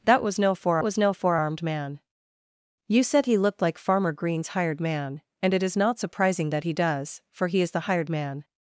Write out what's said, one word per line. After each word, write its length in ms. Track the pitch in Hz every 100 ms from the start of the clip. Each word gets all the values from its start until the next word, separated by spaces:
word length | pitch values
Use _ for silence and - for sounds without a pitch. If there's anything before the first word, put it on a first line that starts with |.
That 180 | - 262
was 160 | 226 196
no 160 | 196
four 240 | 185 175 165
was 160 | 214 208
no 160 | 202
four 240 | 190 185 170
armed 260 | 156 156
man. 380 | 165 156 143 143 _ _ _ _ _ _ _ _ _
You 160 | 226
said 220 | 262 294 247
he 120 | 214
looked 240 | 202 -
like 160 | 170 -
Farmer 340 | - 190 180
Green's 360 | 151 170 165 156
hired 320 | 196 170 151
man; 420 | 165 151 139 139 _ _
and 140 | 190
it 80 | 185
is 140 | 190 196
not 240 | 208 240
surprising 500 | 185 - 190 180 151
that 140 | 151
he 80 | 170
does, 500 | 160 170 143 143 - _
for 160 | - 180
he 160 | 185
is 80 | 175
the 160 | 175 185
hired 240 | 180 156
man. 340 | 156 143 139 - _